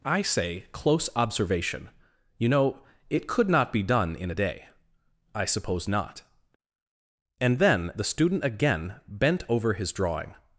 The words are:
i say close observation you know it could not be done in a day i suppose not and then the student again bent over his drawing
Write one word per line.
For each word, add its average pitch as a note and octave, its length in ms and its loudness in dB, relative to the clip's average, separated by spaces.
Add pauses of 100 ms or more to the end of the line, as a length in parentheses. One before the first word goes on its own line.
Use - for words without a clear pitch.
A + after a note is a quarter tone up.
i E3 180 0
say F2+ 500 -2
close - 440 2
observation G2 720 -2 (480)
you A#2 120 2
know C3+ 340 2 (260)
it - 180 -2
could A3 220 2
not D3 240 4
be G#2 100 2
done F#2+ 320 0
in F2 160 -6
a E2+ 40 -4
day F#2+ 340 -2 (680)
i G#2 120 -2
suppose F2+ 420 -2
not - 340 -4 (1160)
and B2 180 2
then G#2+ 360 2
the G#2 80 -6
student F3 400 0
again G#2 640 -2
bent C#3 400 0
over A2+ 280 0
his F2+ 180 -4
drawing E2 420 -4 (240)